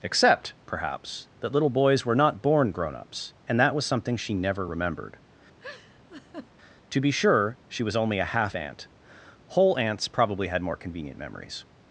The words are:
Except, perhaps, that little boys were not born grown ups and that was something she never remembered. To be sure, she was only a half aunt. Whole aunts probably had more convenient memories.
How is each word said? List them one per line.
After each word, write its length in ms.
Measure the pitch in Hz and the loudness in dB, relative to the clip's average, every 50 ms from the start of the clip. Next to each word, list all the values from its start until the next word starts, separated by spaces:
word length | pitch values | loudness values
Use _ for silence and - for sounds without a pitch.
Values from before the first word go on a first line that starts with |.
Except, 520 | - 92 - - 247 240 151 - - - - - _ | -8 -2 2 4 6 6 6 4 0 -16 -18 -18 _
perhaps, 600 | - 92 82 85 76 69 - - - - - - _ _ - | -8 -6 -6 -4 -6 -6 -8 -10 -14 -14 -14 -16 _ _ -8
that 100 | - 110 | -6 -2
little 180 | 127 147 156 143 | 0 2 0 2
boys 360 | 117 131 139 135 139 131 - | 2 4 4 4 4 4 2
were 100 | 120 113 | 2 4
not 260 | 127 147 151 147 98 | 4 4 4 2 0
born 300 | - 143 156 151 135 107 | 0 2 4 4 4 2
grown 240 | - 92 85 78 67 | 0 -2 -4 -4 -6
ups 380 | 58 50 - - - - - - _ _ - | -10 -14 -14 -14 -14 -14 -14 -16 _ _ -2
and 100 | 120 117 | 2 2
that 160 | 127 147 127 | 4 2 2
was 120 | 151 131 | -2 -2
something 280 | - 139 117 - 120 120 | 0 -2 -2 0 -2 -4
she 200 | 107 - - 107 | -4 -2 -4 -2
never 340 | 92 90 98 95 98 95 | 0 0 0 0 -2 -4
remembered. 520 | 85 82 82 87 87 78 - 50 52 - - - - - - - - _ _ - 523 - - - - _ - - _ 370 277 - - - 330 - _ _ - - - - - _ _ | -4 -2 -2 -2 -2 -2 -4 -10 -14 -16 -20 -20 -20 -20 -20 -20 -20 _ _ -18 -18 -18 -18 -20 -20 _ -20 -20 _ -20 -20 -20 -16 -16 -16 -16 _ _ -20 -20 -20 -20 -20 _ _
To 100 | - 139 | -2 0
be 100 | 131 143 | 0 0
sure, 460 | 135 - - 208 156 110 101 107 113 _ _ | 0 2 2 4 4 4 2 0 -2 _ _
she 160 | _ - - | _ -6 -4
was 140 | 117 107 95 | -2 0 2
only 220 | 113 110 110 107 95 | 2 2 2 2 0
a 60 | 90 | 0
half 320 | - - 117 107 98 - | 0 0 0 0 0 -2
aunt. 320 | 90 76 71 - - - - - _ _ - - - - - - _ _ | -6 -8 -8 -12 -14 -20 -20 -20 _ _ -20 -20 -20 -20 -20 -20 _ _
Whole 320 | - - 180 190 190 170 131 | -2 2 4 4 4 4 2
aunts 300 | 117 110 107 98 - - | 0 0 0 -2 -6 -4
probably 400 | - - 120 104 101 92 98 87 | 2 2 2 2 2 -2 -2 -2
had 140 | 90 90 | -2 -2
more 140 | 90 87 78 | -2 -2 -4
convenient 420 | - - 92 85 87 76 69 67 - | -4 -8 -10 -8 -8 -10 -10 -10 -12
memories. 460 | 73 65 50 50 50 50 - - - _ _ _ - _ | -12 -12 -12 -14 -14 -12 -14 -16 -16 _ _ _ -20 _